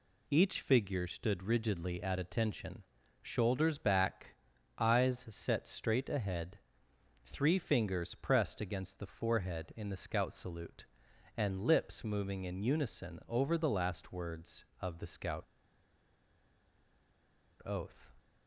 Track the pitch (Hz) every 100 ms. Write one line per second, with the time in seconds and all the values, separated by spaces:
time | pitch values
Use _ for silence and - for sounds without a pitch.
0 | _ _ _ 147 196 - - 127 98 95
1 | 90 - 113 95 95 117 110 90 90 87
2 | 98 92 87 - 110 - 82 87 - _
3 | _ _ - - 117 131 160 147 107 95
4 | 92 - - - _ _ _ - 113 120
5 | 127 123 - - - 110 - - - 113
6 | - 139 101 87 85 - _ _ _ _
7 | _ _ - - 143 185 - 131 104 92
8 | 85 - - 131 101 - 98 98 95 -
9 | 101 - 113 113 92 82 78 - 104 95
10 | - 104 87 - 95 85 85 - - _
11 | - - - - 104 95 113 151 - -
12 | 110 104 98 98 92 92 110 156 135 -
13 | 85 85 - 117 139 165 156 98 90 87
14 | - 90 85 82 80 - - _ 92 82
15 | 87 - 85 80 - _ _ _ _ _
16 | _ _ _ _ _ _ _ _ _ _
17 | _ _ _ _ _ _ - 101 - -
18 | - - _ _